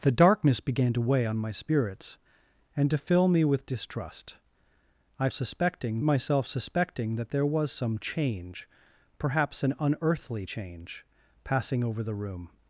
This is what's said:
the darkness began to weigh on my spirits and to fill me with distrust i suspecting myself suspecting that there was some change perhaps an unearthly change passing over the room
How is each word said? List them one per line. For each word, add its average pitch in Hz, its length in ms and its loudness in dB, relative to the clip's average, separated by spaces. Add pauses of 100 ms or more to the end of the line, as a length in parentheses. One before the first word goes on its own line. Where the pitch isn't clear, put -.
the 143 100 4
darkness 160 480 6
began 123 340 0
to 120 80 0
weigh 123 240 2
on 110 120 -2
my 110 140 -4
spirits 117 640 -4 (580)
and 143 140 2
to 147 80 4
fill 180 300 4
me 170 160 6
with 139 220 2
distrust - 720 -8 (840)
i 135 120 2
suspecting 120 720 -2
myself 143 440 2
suspecting 117 680 -4
that 113 160 -6
there 143 140 0
was 151 260 0
some 113 280 -2
change 98 680 -4 (520)
perhaps 143 440 -2
an 135 160 2
unearthly 147 680 -2
change 87 600 -10 (380)
passing 127 400 -2
over 113 200 -4
the 107 120 -4
room 95 340 -8 (200)